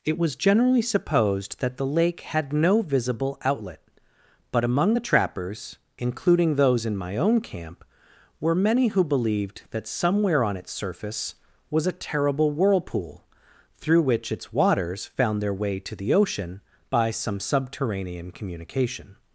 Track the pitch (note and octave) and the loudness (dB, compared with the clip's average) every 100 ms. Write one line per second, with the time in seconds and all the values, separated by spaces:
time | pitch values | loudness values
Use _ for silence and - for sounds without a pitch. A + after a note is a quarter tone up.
0 | - D#3 E3 - G3 G#3 B3+ B3+ - F#3+ | -2 0 -2 2 2 4 4 2 2 -2
1 | - C#3 G#2 G2 G2+ - B2+ B2+ C#3 D#3 | 2 2 4 2 -4 -4 -4 -2 -2 2
2 | E3+ E3+ - D#3 C#3+ D3 E3 G#3+ F3 C3+ | 0 -2 -4 -4 -2 2 4 2 2 0
3 | A#2 A#2 C3+ C#3 C3 C3+ G2+ D#2+ _ _ | 0 -2 -4 -2 -2 -2 -6 -12 _ _
4 | _ _ _ _ _ B2 A#2 B2+ F3 A#3 | _ _ _ _ _ 0 2 4 4 2
5 | A#3 C3 F#2+ - F2+ A2 - - _ - | 2 2 2 -2 -6 -8 -12 -18 _ -6
6 | A#2+ B2 - F3 E3 C#3 C#3 B2 A2+ G2+ | -6 0 2 4 4 4 4 4 0 -4
7 | F2+ G2+ F#3 A#3+ - F2+ E2 F2 - _ | -4 0 2 2 -2 -10 -10 -14 -20 _
8 | _ _ _ _ D#3 E3+ G3+ A#3+ A#3+ G3 | _ _ _ _ 0 2 2 2 2 2
9 | D#3+ C#3 A2+ G#2 G2+ - - A2 - - | 2 2 2 0 -2 -8 -8 -8 -8 -2
10 | F3 G3+ G3+ D3+ A2 F#2+ - - G2 F2 | 0 2 2 2 0 -2 -8 -8 -8 -6
11 | G#2 - - - _ _ _ D#3 D#3+ F3+ | -8 -8 -10 -14 _ _ _ -2 -2 -6
12 | - D3+ C#3+ C#3 D#3 D3 G3 F#3+ - G#2 | -6 0 0 2 0 2 2 2 0 -6
13 | E2 - _ _ _ _ _ _ D3+ E3+ | -6 -14 _ _ _ _ _ _ 2 4
14 | C#3 A2+ - A2+ - A2+ F#3+ A#2 E2+ G2 | 4 0 0 -6 -4 0 2 2 -2 -6
15 | - - A2+ G#2+ G#2 G2 G#2 F#2+ - F#2 | -8 -2 0 0 -2 -2 -2 -4 -8 -6
16 | G2 F3 G#3 - F2 F#2 _ _ _ B2 | 0 2 2 -2 -8 -10 _ _ _ 0
17 | A2+ A2 - G2+ - C#3+ C3 - B2+ G2 | 0 -2 -4 -6 -2 -2 -2 -4 -4 -2
18 | F#2 F2 F2 - G2+ E2+ E2 C3 B2 - | -4 -8 -10 -8 -8 -8 -6 -2 -2 -4
19 | D2 - _ | -16 -20 _